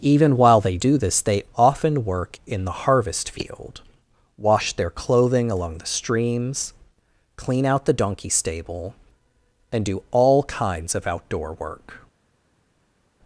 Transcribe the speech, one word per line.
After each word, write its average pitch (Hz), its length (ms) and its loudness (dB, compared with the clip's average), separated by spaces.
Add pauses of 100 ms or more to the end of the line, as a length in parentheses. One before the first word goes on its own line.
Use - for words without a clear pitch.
Even 143 320 6
while 117 240 8
they 92 180 0
do 127 220 2
this 101 240 0
they 101 220 0 (140)
often 139 480 2
work - 420 -6
in 98 160 -6
the 92 220 -8
harvest 127 460 0
field, - 520 -12 (560)
wash 104 360 2
their 87 180 -4
clothing 123 580 2
along 85 300 -6
the - 80 -12
streams, 120 840 -4 (640)
clean 131 300 -2
out 135 200 0
the 151 80 2
donkey 101 360 -4
stable, 85 640 -6 (760)
and 110 120 -2
do 98 280 -4
all 135 320 4
kinds 85 500 -6
of - 140 -4
outdoor 85 460 -6
work. - 500 -14 (1200)